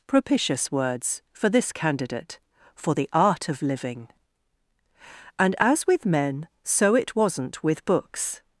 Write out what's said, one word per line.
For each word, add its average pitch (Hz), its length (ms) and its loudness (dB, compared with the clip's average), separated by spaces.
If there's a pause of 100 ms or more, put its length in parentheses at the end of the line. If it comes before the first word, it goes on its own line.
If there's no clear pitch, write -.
Propitious - 640 0
words 127 500 -2 (100)
for - 180 -2
this 233 220 2
candidate 139 680 -4 (360)
for 156 200 -2
the 139 180 -2
art 175 340 2
of 147 140 -4
living! 123 480 -4 (1300)
And 190 220 2
as 269 280 2
with 370 180 2
men, 143 420 0 (160)
so 208 320 2
it - 200 0
wasn't 160 480 -2
with 160 220 -2
books. - 560 -2 (180)